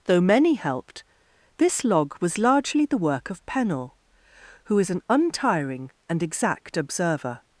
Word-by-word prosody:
Though 180 -2 +4
many 250 - +5
helped, 235 - -7 0.5
this 340 0 +2
log 160 - +1
was 175 +1 -1
largely 280 +6 +3
the 285 -1 -1
work 145 - -2
of 190 -2 -11
Pennell, 165 - -3 0.7
who 210 -1 +2
is 195 - +1
an 180 0 -3
untiring 210 - 0 0.2
and 165 0 -2
exact 165 +2 -3
observer. 150 -5 -3
180 Hz, 140 wpm, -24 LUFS, 155-255 Hz, 0.7 s, many